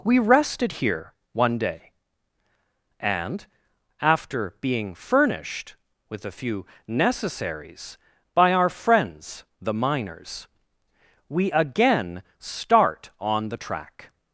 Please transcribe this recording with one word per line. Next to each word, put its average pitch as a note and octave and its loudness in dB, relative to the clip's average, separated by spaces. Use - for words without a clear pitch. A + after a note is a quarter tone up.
We A#3+ 4
rested B3 2
here F2+ -4
one A#2 2
day, F2 -6
and, G#2 -4
after C#3+ -2
being A2 -4
furnished - -2
with G#2+ -10
a G2+ -6
few G#2+ -6
necessaries A#2 -4
by F3+ 6
our F3+ 2
friends A#2 0
the G#2+ -2
miners, A2 -6
we F3+ 0
again D3 0
start - 0
on G#2+ -2
the A2+ -8
track. - -10